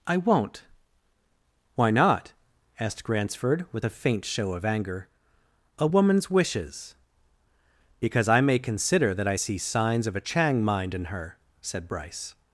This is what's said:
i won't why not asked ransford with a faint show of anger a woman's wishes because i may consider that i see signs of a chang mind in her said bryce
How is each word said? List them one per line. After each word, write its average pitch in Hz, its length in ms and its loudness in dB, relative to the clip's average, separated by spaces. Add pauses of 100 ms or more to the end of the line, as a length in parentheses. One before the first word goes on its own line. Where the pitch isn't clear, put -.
i 175 100 0
won't 180 460 0 (1120)
why 113 160 4
not 131 420 2 (460)
asked - 280 -6
ransford 123 640 -2
with 113 140 -6
a 113 60 -2
faint 117 360 -2
show 98 280 -4
of 90 120 -6
anger 95 420 -2 (680)
a 151 100 2
woman's 196 460 4
wishes 156 640 -2 (1040)
because 113 300 0
i 117 120 6
may 135 180 4
consider 117 560 0
that 101 120 -2
i 98 100 0
see 95 220 -4
signs 113 500 0
of 98 80 -4
a 98 60 -4
chang 143 420 0
mind 95 300 0
in 90 120 -6
her 85 320 -10 (240)
said 87 260 -10
bryce - 480 -10 (180)